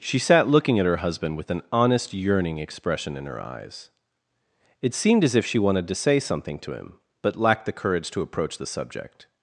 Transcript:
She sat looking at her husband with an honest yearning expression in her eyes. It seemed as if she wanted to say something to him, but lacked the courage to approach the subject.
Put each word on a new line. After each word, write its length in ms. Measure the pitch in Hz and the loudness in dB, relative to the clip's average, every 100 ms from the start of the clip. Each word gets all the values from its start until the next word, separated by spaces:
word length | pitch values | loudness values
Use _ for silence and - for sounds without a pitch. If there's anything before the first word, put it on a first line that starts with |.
She 140 | - 131 | -2 -2
sat 300 | - 170 131 | 6 6 8
looking 320 | 147 147 110 | 4 4 2
at 60 | 90 | 4
her 100 | 85 | 2
husband 400 | 92 80 80 78 | -2 -2 -4 -6
with 140 | - | -4
an 100 | 87 - | -6 -2
honest 400 | 117 123 123 - | 2 4 2 -2
yearning 460 | 98 95 98 85 78 | -4 0 0 0 -4
expression 580 | 76 - 87 78 - | -10 -8 -4 -4 -6
in 120 | 69 71 | -8 -10
her 120 | 58 | -10
eyes. 520 | 50 60 50 - - _ _ _ _ _ _ _ _ _ | -10 -12 -14 -18 -20 _ _ _ _ _ _ _ _ _
It 140 | 131 | -6
seemed 280 | - 208 233 | 0 4 4
as 120 | 156 | 6
if 100 | 117 | 2
she 140 | - 117 | 2 0
wanted 280 | 98 95 87 | 2 2 -2
to 80 | |
say 240 | 92 147 143 | -2 2 0
something 380 | - 76 78 73 | 0 -6 -6 -10
to 120 | - | -10
him, 240 | 60 50 - _ _ | -12 -14 -20 _ _
but 140 | - | -4
lacked 320 | 95 113 110 - | 0 2 2 -2
the 40 | |
courage 380 | - 101 90 80 | -4 -2 -2 -2
to 100 | 101 | -6
approach 360 | 80 - 78 | -6 -4 -6
the 120 | - - | -6 -10
subject. 600 | - 62 - - _ - _ | -8 -10 -12 -14 _ -20 _